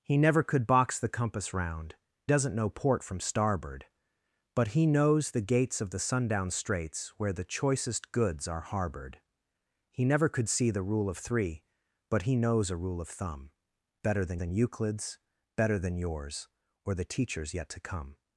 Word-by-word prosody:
He 145 - +2
never 160 +2 +7
could 140 -7 +1
box 130 0 +5
the 115 - -1
compass 105 -5 -3
round; 80 -4 -4 0.3
Doesn't 140 -3 +3
know 110 -2 +1
port 130 +3 +1
from 95 -3 -7
starboard; 80 -11 -1 0.7
But 120 -3 +3
he 160 +8 +4
knows 150 -1 +5
the 120 - 0
gates 125 +3 +2
of 110 - -3
the 95 - -6
Sundown 110 -5 0
Straits, 85 -6 -2
Where 105 -2 -1
the 90 - -6
choicest 125 - -1
goods 90 -12 0
are 80 -1 -5
harbored. 80 -6 -6 0.7
He 125 - 0
never 150 +4 +5
could 125 -5 -1
see 120 +3 +4
the 100 -3 -2
Rule 105 +1 0
of 90 - -5
Three, 95 -5 -2 0.4
But - - +2
he 130 -1 +2
knows 115 -4 +3
a 90 - -3
rule 90 0 -5
of 85 - -9
thumb 75 -7 -8 0.5
Better 105 -3 +1
than 90 -1 -6
than 85 0 -5
Euclid's, 110 0 -1 0.4
better 110 -2 +3
than 90 -1 -3
yours, 75 -5 -6 0.4
Or 100 - 0
the 90 -1 -3
teachers' 80 - -3
yet - - -6
to - - -10
come. 75 -6 -9
105 Hz, 180 wpm, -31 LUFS, 90-125 Hz, 0.7 s, never